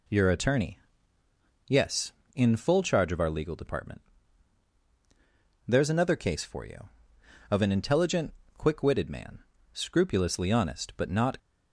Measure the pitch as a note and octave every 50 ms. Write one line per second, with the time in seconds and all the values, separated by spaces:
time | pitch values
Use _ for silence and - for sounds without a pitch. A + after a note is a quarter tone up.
0 | _ _ G#2 G2+ F#2+ F#2 F2+ - - C3+ C#3+ B2+ F#2 - - _ _ _ _ _
1 | _ _ _ _ _ _ _ _ _ _ _ _ _ _ B2+ C#3 G#2+ - - -
2 | - - _ _ _ _ _ - B2 A#2 A2+ A2 - - F3 F#3+ F3+ - - G#2+
3 | F#2 D#2+ F2 D#2+ E2+ D#2+ D#2 D#2 D2+ E2+ D#2 - - - - C#2+ - - - -
4 | _ _ _ _ _ _ _ _ _ _ _ _ _ _ _ _ _ _ _ _
5 | _ _ _ _ _ _ _ _ _ _ _ _ _ - A2+ C3 D3 C#3 D#3+ E3
6 | F3 F3 E3 - - F#2+ D#2 - - - - C2+ - - - - - - _ _
7 | _ _ _ _ _ - - - - - G#2 G2 G#2+ G2+ G2 G2 - - C#3+ D#3
8 | F3+ E3 - F3 - - - - _ _ _ - - D3+ D3+ - - C#3 C#3 A2
9 | E2 D2 C#2+ A#1+ - - - - _ _ _ _ _ _ _ - - - - E3
10 | F#3 F#3 - F#2+ F#2 E2+ - - F2+ F2+ A2 A#2+ G2 C#2+ B1 - - - - -
11 | F2 D2 F2+ G#2+ A#2 C3 - - _ _ _ _ _ _